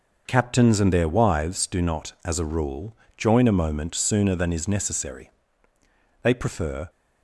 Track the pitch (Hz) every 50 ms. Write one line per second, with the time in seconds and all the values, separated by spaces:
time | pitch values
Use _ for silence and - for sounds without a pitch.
0 | _ _ _ _ _ - - 127 123 - - 123 120 117 110 101 104 95 87 87
1 | 85 80 80 110 117 104 82 76 76 82 90 - - - - 92 87 85 80 78
2 | - - - _ _ 90 80 85 82 76 80 82 78 69 67 71 90 113 _ _
3 | _ _ _ - - 113 110 123 127 117 101 90 80 78 76 73 78 82 - -
4 | - - 110 104 101 98 92 85 90 87 85 82 78 98 101 98 - - 90 -
5 | - 69 64 64 - _ _ _ _ _ _ _ _ _ _ _ _ _ _ _
6 | _ _ _ _ _ 120 127 123 - 127 - - 87 73 67 69 - - _ _
7 | _ _ _ _